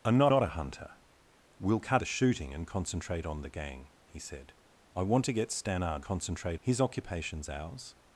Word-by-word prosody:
"I'm 120 +1 +6
not 140 0 +9
not 135 -2 +8
a - - +2
hunter. 65 - -8 0.6
We'll 105 +4 +2
cut 130 +4 +3
the - - -3
shooting 115 - +2
and 85 +3 -7
concentrate 90 -2 -4
on 75 -2 -5
the 70 - -10
gang," 65 -2 -9 0.2
he - - -16
said. - - -12 0.4
"I 90 - +1
want 120 +7 +5
to 135 - +1
get 110 0 0
Stannard 85 -7 -2
concentrate. 80 +5 -4
His 125 +1 +2
occupation's 85 - -2
ours?" 75 +2 -9
90 Hz, 185 wpm, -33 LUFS, 75-120 Hz, 0.6 s, not